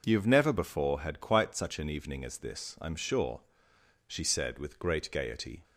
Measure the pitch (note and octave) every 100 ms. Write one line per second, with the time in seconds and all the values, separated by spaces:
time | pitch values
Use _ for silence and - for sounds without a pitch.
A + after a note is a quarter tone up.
0 | - A2 G#2 C#3 D3+ G#2 D#2 - C#2+ C#2+
1 | D#2+ D2+ - A2 - - F2 - D2+ D2+
2 | C#2+ C2+ B1 - A#1 G1+ - - E2 D#2+
3 | - C3 C2+ A#1 _ _ _ _ _ _
4 | _ - D#2 - B1+ C2 C#2+ - F2 D#2+
5 | - D2+ B1 A1+ C2+ - _